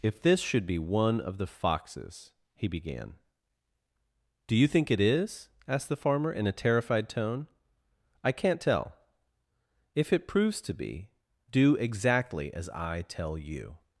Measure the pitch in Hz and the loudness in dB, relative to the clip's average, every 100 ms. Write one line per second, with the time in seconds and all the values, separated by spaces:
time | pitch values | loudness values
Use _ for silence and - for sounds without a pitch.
0 | 110 - 170 180 - 120 90 85 80 104 | -2 0 2 2 2 -2 0 -2 0 2
1 | 110 113 - 95 95 - 90 78 - - | 2 0 -4 -6 -8 -2 0 0 -4 -12
2 | - - - _ _ _ 101 82 82 62 | -12 -16 -20 _ _ _ -4 -4 -6 -8
3 | 52 - _ _ _ _ _ _ _ _ | -12 -16 _ _ _ _ _ _ _ _
4 | _ _ _ _ - 113 147 170 151 107 | _ _ _ _ 0 4 4 4 2 4
5 | 104 147 208 - - _ - 135 - 147 | 4 4 -2 -8 -18 _ -6 -4 -4 -2
6 | 147 143 156 - 101 - 120 117 117 113 | 0 0 -2 0 -2 2 2 2 2 -2
7 | 110 - 107 123 151 _ _ _ _ _ | 0 -4 -4 -6 -10 _ _ _ _ _
8 | _ _ 131 - 190 165 156 95 - - | _ _ -4 0 0 2 0 0 -2 -14
9 | _ _ _ _ _ _ _ _ _ - | _ _ _ _ _ _ _ _ _ -4
10 | 156 175 - 196 214 208 - 90 52 67 | 0 0 2 2 2 0 -8 -8 -8 -10
11 | 101 _ _ _ _ 131 143 147 117 107 | -14 _ _ _ _ 4 6 4 0 0
12 | 123 123 123 82 73 - 87 - 82 85 | 2 2 0 -6 -6 -8 -8 -6 -6 -6
13 | 87 - 80 80 76 73 52 78 _ _ | -8 -8 -6 -6 -8 -10 -10 -16 _ _